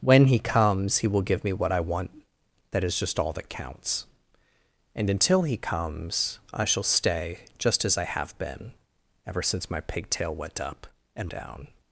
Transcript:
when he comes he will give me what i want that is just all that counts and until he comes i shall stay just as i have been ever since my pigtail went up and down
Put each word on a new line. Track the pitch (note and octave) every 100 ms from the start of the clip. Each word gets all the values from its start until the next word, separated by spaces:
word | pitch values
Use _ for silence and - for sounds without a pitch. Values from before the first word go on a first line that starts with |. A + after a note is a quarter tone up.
when | B2+ C3+
he | C3+ A#2+
comes | - A#2 G#2+ F#2+ G2 -
he | G#2+
will | G2+
give | F#2+ F#2
me | G#2
what | F#2 F#2
i | F2+
want | E2+ F2 F2+ G2+ _ _ _ _ _
that | A2
is | F#2 -
just | F2+ -
all | D#2
that | D#2+ -
counts | - C2 - - - - _ _ _ _ _ _ _ _
and | - G2+
until | G2+ - F#3
he | E3 A#2
comes | - E2+ E2 D#2 E2 - - - -
i | -
shall | G#2 -
stay | - - G2+ E2 E2 F2 - -
just | A#2+ -
as | G#2+ G2
i |
have | E2+ - C#2+ -
been | C#2+ C2 A2+ - _ _ _ _ -
ever | F#2
since | - F#2 -
my | E2
pigtail | - - - - E2
went | D#2 D2+ -
up | C#2+ - - _ _ -
and | F#2
down | - - - - _ _